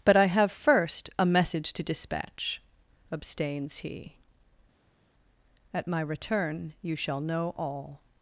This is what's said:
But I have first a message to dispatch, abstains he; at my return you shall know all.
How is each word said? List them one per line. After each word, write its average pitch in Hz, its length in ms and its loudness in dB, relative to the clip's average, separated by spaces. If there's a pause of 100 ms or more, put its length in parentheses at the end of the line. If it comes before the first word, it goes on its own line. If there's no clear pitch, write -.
But 196 140 8
I 196 100 8
have 202 240 4
first - 680 2
a 190 60 6
message 175 520 2
to - 80 -4
dispatch, - 800 -4 (500)
abstains 147 640 -4
he; - 360 -10 (1600)
at 180 160 -4
my 165 140 0
return 160 800 -4
you 160 140 -4
shall 143 260 -4
know 165 340 -2
all. 143 460 -8 (180)